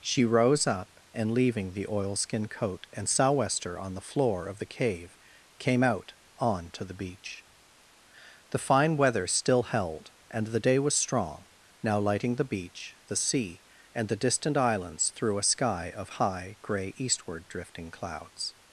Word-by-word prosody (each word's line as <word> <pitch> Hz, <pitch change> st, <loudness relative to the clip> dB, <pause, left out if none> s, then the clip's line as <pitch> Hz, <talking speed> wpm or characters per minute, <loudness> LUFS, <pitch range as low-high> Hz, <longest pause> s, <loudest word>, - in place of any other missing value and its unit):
She 125 Hz, -, +3 dB
rose 120 Hz, +6 st, +5 dB
up 95 Hz, -5 st, -3 dB
and 110 Hz, -1 st, -1 dB
leaving 115 Hz, -6 st, +1 dB
the 100 Hz, -1 st, -5 dB
oilskin 105 Hz, +2 st, -2 dB
coat 105 Hz, -6 st, -5 dB
and 105 Hz, -, -8 dB
sou'wester 130 Hz, -10 st, +3 dB
on 95 Hz, -1 st, -8 dB
the 95 Hz, +1 st, -11 dB
floor 115 Hz, -11 st, 0 dB
of 100 Hz, 0 st, -10 dB
the -, -, -7 dB
cave 85 Hz, 0 st, -3 dB, 0.4 s
came 125 Hz, 0 st, +3 dB
out 125 Hz, -4 st, 0 dB, 0.2 s
on 90 Hz, -8 st, -1 dB
to -, -, -9 dB
the 95 Hz, -2 st, -12 dB
beach. 95 Hz, -1 st, -11 dB, 1.0 s
The -, -, -1 dB
fine 150 Hz, +4 st, +4 dB
weather 130 Hz, -10 st, +3 dB
still 125 Hz, +7 st, +4 dB
held 90 Hz, -12 st, -4 dB, 0.2 s
and 110 Hz, -1 st, -3 dB
the 115 Hz, +1 st, -1 dB
day 130 Hz, +4 st, +4 dB
was 145 Hz, +1 st, +3 dB
strong, 100 Hz, -, 0 dB, 0.4 s
now 105 Hz, -2 st, +2 dB
lighting 105 Hz, +4 st, 0 dB
the 145 Hz, -3 st, -1 dB
beach, 95 Hz, -4 st, -7 dB
the -, -, -6 dB
sea, -, -, +1 dB, 0.3 s
and 115 Hz, -2 st, -2 dB
the 115 Hz, -, -1 dB
distant 130 Hz, +7 st, +1 dB
islands 95 Hz, -, +2 dB
through 105 Hz, -4 st, -2 dB
a 100 Hz, -1 st, +4 dB
sky -, -, +1 dB
of -, -, -10 dB
high, 95 Hz, +2 st, -2 dB
grey 95 Hz, -2 st, -4 dB
eastward 130 Hz, -3 st, -2 dB
drifting 85 Hz, -1 st, -11 dB
clouds. -, -, -8 dB
110 Hz, 165 wpm, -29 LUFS, 95-125 Hz, 1.0 s, rose